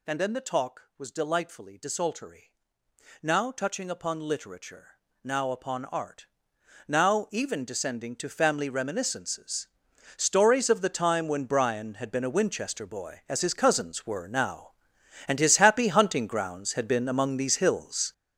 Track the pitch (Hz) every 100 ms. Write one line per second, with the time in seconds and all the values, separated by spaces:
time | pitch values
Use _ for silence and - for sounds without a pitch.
0 | - 156 196 247 254 160 127 - _ _
1 | 131 156 151 170 170 - 98 98 143 -
2 | 170 - 92 85 _ _ _ _ _ _
3 | - - 151 175 247 254 196 - 185 175
4 | 170 160 151 143 107 90 - 87 - _
5 | _ _ 127 135 131 127 135 127 135 160
6 | 110 - - _ _ _ _ - - 147
7 | 185 214 - 208 277 180 127 120 139 120
8 | 117 123 143 - 160 147 143 131 131 196
9 | 254 107 87 - - - - _ _ _
10 | - - - 190 214 262 233 202 185 -
11 | 170 165 160 143 127 139 127 107 110 104
12 | 120 127 127 156 214 - 98 - 101 104
13 | 82 - - 135 175 - 262 160 87 -
14 | - 101 87 131 113 80 - _ _ _
15 | _ - - 135 151 - 208 214 233 175
16 | 208 143 110 110 95 90 104 - 110 120
17 | 127 131 135 131 135 - 185 98 - -
18 | - _ _